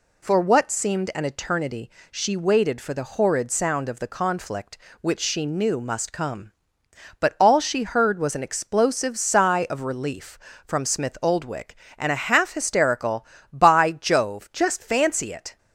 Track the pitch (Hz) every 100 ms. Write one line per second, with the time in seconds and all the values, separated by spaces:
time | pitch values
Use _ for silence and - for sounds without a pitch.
0 | _ _ - 196 180 254 - - 208 190
1 | 185 - 147 139 - 175 143 117 110 -
2 | - - - 190 170 214 180 123 - 139
3 | 127 - 202 147 120 - 170 143 131 120
4 | 120 - 185 180 - 101 - - - -
5 | 160 - - 170 147 165 214 139 120 113
6 | - - 156 110 104 _ _ _ _ -
7 | - - 156 _ 202 285 - 269 220 240
8 | 226 185 151 139 131 - - 202 247 254
9 | 262 226 - 214 190 180 180 139 131 127
10 | 143 104 - - - - - 151 131 -
11 | 131 - 165 175 127 82 - - - -
12 | 151 143 - 254 370 311 - 196 139 120
13 | 117 113 _ - _ 139 170 160 160 160
14 | - 156 107 101 - - 370 - - 233
15 | 311 - 113 85 - _ _